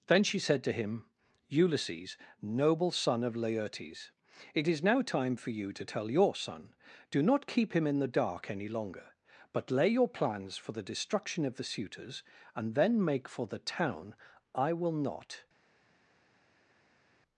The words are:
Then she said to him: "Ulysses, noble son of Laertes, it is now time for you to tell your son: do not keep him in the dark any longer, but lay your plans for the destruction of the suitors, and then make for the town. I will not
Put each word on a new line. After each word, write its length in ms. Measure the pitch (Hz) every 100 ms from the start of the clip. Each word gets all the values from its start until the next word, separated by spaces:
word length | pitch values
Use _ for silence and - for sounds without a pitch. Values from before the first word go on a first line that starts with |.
| -
Then 160 | 180
she 160 | 202 196
said 240 | - 139
to 100 | 131
him: 320 | 107 104 113 - _ _ _ _
"Ulysses, 680 | 139 180 143 - 82 92 - - -
noble 480 | 104 117 151 160 175
son 340 | - - 117
of 120 | 123
Laertes, 720 | 117 113 110 104 - 80 - - _ _ - -
it 120 | 160 156
is 140 | 156
now 220 | 180 262
time 320 | - 151 127
for 160 | 120 -
you 200 | 110 98
to 120 | 98
tell 240 | 98 120 110
your 240 | 139 190
son: 420 | - - 82 101 _ - - -
do 100 | 139
not 240 | 170 277
keep 300 | - - 220
him 100 | 170
in 140 | 151 143
the 80 | 135
dark 420 | 143 110 87 -
any 180 | 101 104
longer, 460 | 113 104 - - _ _ - -
but 160 | 120 -
lay 200 | 131 180
your 180 | 233 240
plans 500 | - 139 104 95 -
for 140 | -
the 100 | 110
destruction 640 | 98 - - 202 - -
of 120 | 139 -
the 60 |
suitors, 600 | - - 98 - 101 - - - -
and 180 | - 110
then 320 | 117 185 233
make 240 | 170 139 -
for 160 | -
the 140 | 113 110
town. 560 | - - 160 80 98 - - - _
I 180 | - 143
will 180 | 170 175
not 520 | 156 135 78 - - - _ _ _ _ _ _ _ _ _ _ _ _ _ _ _ _ _ _